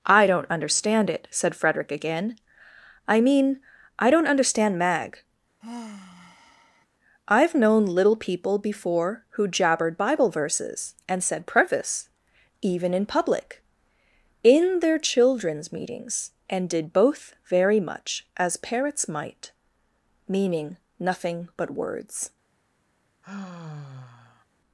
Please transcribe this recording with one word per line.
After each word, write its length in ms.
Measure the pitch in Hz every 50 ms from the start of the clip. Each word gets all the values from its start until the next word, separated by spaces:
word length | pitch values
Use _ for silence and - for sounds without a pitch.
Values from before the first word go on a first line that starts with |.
| _
I 220 | - 196 214 208
don't 220 | 190 180 165 - -
understand 600 | 170 160 147 147 - - - 208 220 220 208 170
it," 180 | 160 - - _
said 240 | - - - 175 170
Frederick 360 | - - 160 156 160 156 -
again" 460 | 143 151 - 156 165 165 196 226 240 _ _ _ _ _ - - - - - - _ _ _
I 140 | - 208 226
mean 380 | 233 262 285 277 269 269 269 262 _ _ - _ _ _ _ -
I 100 | 202 240
don't 180 | - - -
understand 520 | - 285 269 254 - - 233 214 214 190 170
Mag. 400 | 175 180 175 151 117 - - - _ _ _ _ _ _ _ _ 208 226 240 240 226 214 208 196 190 185 180 180 175 175 175 _ - _ _ _ _ _ _ _ _ _ _ _ _ _ _ _ _
I've 280 | - 202 233 302 330 339
known 320 | 294 220 214 220 220 208
little 300 | 190 170 180 190 208 220
people 420 | 220 - - 180 175 - 190 202 208
before 680 | 208 214 202 - - 180 175 170 170 180 226 226 _ _
who 160 | - - 208
jabbered 500 | 190 175 - 185 165 165 165 165 165 165
Bible 340 | - 196 233 302 302 269 196
verses 640 | - 156 147 160 - - - - - - - - _ _ _
and 160 | - 185 185
said 240 | - - 160 160 170
preface, 640 | - - 233 370 359 - 139 - - - - - _ _ _ _ _ _ _ _ _ _ _
even 320 | - 196 180 175 175 180
in 140 | 180 185 202
public, 560 | - - 302 349 320 196 - - _ - _ _ _ _ _ _ _ _ _ _ _ _ _ _ _ _ _
in 360 | - 226 269 320 349 370 381 349
their 180 | 339 320 320 311
children's 720 | 311 - - 254 240 262 269 233 202 165 151 147 160 -
meetings, 640 | - - - - - - - 240 - - - - _ _ _ -
and 200 | 196 185 185 170
did 240 | 175 165 160 160
both 420 | _ 185 214 277 294 - - - _ _ _ -
very 300 | 180 180 185 196 214 214
much 480 | 175 - - - _ - - - _ _ _
as 200 | - 180 175 175
parrots 500 | - - - 240 240 277 294 285 - -
might; 460 | - 160 147 131 117 _ _ - - _ _ _ _ _ _ _ _ _ _ _ _ _ _ _
meaning 500 | - 190 190 196 185 170 160 151 147 180 _ _ _ _ _
nothing 500 | 170 185 180 - - 175 170 170 175 170 _
but 140 | - 170 -
words. 600 | - - - - - - - _ - - - - _ _ _ _ _ _ _ _ _ _ _ _ _ _ _ _ _ _ _ 185 196 196 190 185 180 170 165 156 151 147 143 135 135 131 131 123 120 120 117 117 _ _ _ _ _ _ _ _